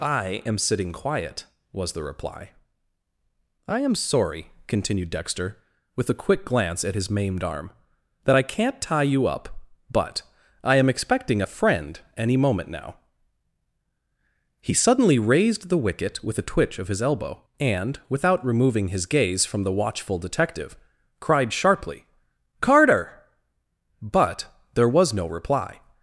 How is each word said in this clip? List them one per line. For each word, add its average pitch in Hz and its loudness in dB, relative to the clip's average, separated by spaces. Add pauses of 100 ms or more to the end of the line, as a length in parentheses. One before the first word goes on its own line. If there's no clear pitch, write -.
"I 113 -2
am 110 0
sitting 92 0
quiet!" 95 -6 (260)
was 92 -6
the 82 -8
reply. - -10 (1160)
"I 226 -2
am 277 2
sorry," 85 -2 (140)
continued 95 -2
Dexter, 90 -6 (360)
with - -2
a - -2
quick 190 0
glance 90 -2
at 95 -2
his 95 -4
maimed 98 -2
arm, 82 -8 (540)
"that 131 4
I 135 4
can't - -2
tie 147 0
you 135 2
up, - -6 (320)
but - 0 (420)
I 131 4
am 135 6
expecting 131 0
a - -4
friend 90 0 (180)
any 117 0
moment 123 2
now." - -12 (1600)
He - -4
suddenly 226 4
raised 175 2
the 170 0
wicket - -4
with - -4
a - -6
twitch - 0
of 90 -8
his 101 -2
elbow 120 -4 (160)
and, 113 -2 (100)
without 175 0
removing 117 2
his 90 -4
gaze 95 0
from 101 -2
the 95 0
watchful 104 -4
detective, 87 -4 (420)
cried 139 0
sharply, - 0 (540)
"Carter!" 262 6 (880)
But 107 0 (280)
there 120 4
was 147 4
no 92 -2
reply. 92 -4 (220)